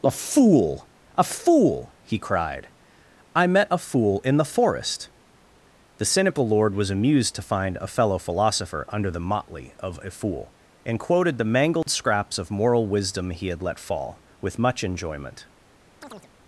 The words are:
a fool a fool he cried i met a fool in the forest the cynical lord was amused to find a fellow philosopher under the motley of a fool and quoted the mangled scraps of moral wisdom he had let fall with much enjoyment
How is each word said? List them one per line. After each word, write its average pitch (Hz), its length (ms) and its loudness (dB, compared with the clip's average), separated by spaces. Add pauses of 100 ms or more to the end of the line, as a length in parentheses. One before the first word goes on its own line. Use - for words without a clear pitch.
a 139 60 4
fool 127 800 4 (240)
a 185 100 2
fool 214 760 2
he - 160 -6
cried 80 520 -4 (680)
i 170 100 4
met 185 240 4
a 180 80 0
fool 107 440 0
in 139 160 2
the 151 140 0
forest - 580 -2 (920)
the 107 100 0
cynical 185 380 2
lord 107 260 4
was 98 160 -2
amused 113 460 2
to 101 80 -12
find 95 340 -2
a - 80 -8
fellow 104 320 0
philosopher 92 720 -2
under 101 220 -4
the 82 80 -8
motley 87 580 -8
of 90 260 -10
a 98 60 -12
fool 90 460 -8 (280)
and 117 160 -4
quoted 175 380 2
the 113 80 -2
mangled 151 460 0
scraps - 480 -2
of 90 100 -8
moral 113 380 2
wisdom 95 420 -2
he 90 200 -6
had 87 120 -6
let 90 160 -6
fall - 460 -8 (180)
with 95 160 -6
much 127 260 -2
enjoyment 80 600 -8 (1000)